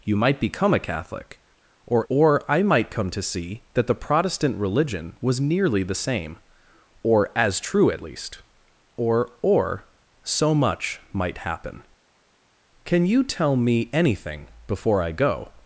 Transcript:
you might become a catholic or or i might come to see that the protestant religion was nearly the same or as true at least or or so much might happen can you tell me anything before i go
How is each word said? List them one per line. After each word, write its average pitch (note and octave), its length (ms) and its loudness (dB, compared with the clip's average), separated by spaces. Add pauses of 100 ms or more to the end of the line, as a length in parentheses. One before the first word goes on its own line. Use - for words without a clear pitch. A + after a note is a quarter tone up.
you G#2 120 0
might B2 240 2
become F#3 340 0
a A2 60 2
catholic - 600 -10 (440)
or A#2 240 0
or D3 400 4
i D3+ 140 2
might C#3+ 280 2
come G2 180 -2
to G2 120 -6
see F2+ 520 -8
that A#2+ 140 2
the A#2+ 80 2
protestant D3+ 640 0
religion G2+ 640 -2
was B2 200 0
nearly D3 400 2
the F#2 140 -4
same E2+ 420 -6 (640)
or A2 340 4
as A2 240 2
true G3 300 2
at D#2+ 140 -4
least - 400 -14 (560)
or A#2 440 0
or F#2+ 440 0 (380)
so - 300 0
much C3 460 0 (140)
might F2+ 260 -4
happen - 440 -10 (1000)
can F3 220 2
you A#3+ 180 2
tell D3+ 320 0
me A#2+ 380 2
anything F#2 560 -2 (180)
before G2+ 340 0
i E2+ 120 -2
go F2 400 -2 (120)